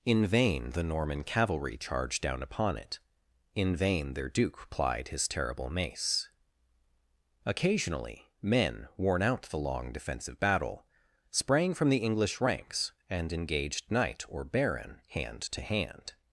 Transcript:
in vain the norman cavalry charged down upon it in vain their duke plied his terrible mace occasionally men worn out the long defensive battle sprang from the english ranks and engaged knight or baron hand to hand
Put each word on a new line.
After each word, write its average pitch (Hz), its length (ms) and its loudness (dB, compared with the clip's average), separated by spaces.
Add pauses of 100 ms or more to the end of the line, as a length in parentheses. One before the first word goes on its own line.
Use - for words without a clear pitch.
in 113 220 6
vain 90 460 2
the 85 120 0
norman 78 400 0
cavalry 73 540 0
charged 64 460 -4
down 65 180 -2
upon 87 340 -2
it - 240 -8 (540)
in 92 220 2
vain 80 400 0
their 67 140 -4
duke - 420 0
plied 64 380 -2
his - 180 -2
terrible 64 420 -2
mace - 580 -2 (1200)
occasionally 85 880 -2 (100)
men 101 560 2
worn 92 260 4
out 117 200 2
the - 160 -4
long 64 320 -2
defensive - 480 -8
battle 90 460 0 (460)
sprang 160 440 2
from 147 140 4
the 135 80 6
english 107 440 2
ranks - 520 -2 (180)
and 85 220 0
engaged 78 580 -2
knight 110 380 0
or 69 160 -6
baron 69 640 -2
hand 57 320 -6
to - 200 -8
hand - 520 -4 (200)